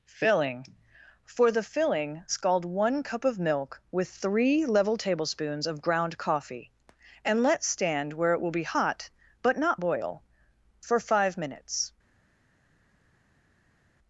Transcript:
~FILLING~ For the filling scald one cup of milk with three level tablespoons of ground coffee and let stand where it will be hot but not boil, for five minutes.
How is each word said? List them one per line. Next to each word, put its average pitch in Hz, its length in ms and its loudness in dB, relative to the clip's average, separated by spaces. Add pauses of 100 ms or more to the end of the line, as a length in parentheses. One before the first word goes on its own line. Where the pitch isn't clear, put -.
~FILLING~ 139 580 0 (600)
For 240 260 4
the 220 100 0
filling 170 640 -2
scald 180 400 0
one 214 380 0
cup 233 200 -6
of 254 140 0
milk 151 420 0 (120)
with 180 180 -2
three 247 560 2
level 214 320 2
tablespoons 156 720 -4
of 151 160 -8
ground 165 340 0
coffee 139 540 -4 (500)
and 226 220 2
let 302 180 2
stand 147 520 -2
where 170 180 2
it 170 80 2
will 170 120 -2
be 165 120 -2
hot - 460 -2 (320)
but 247 160 2
not 302 240 0
boil, 127 420 -2 (600)
for 240 180 0
five 196 400 0
minutes. - 540 -6 (2250)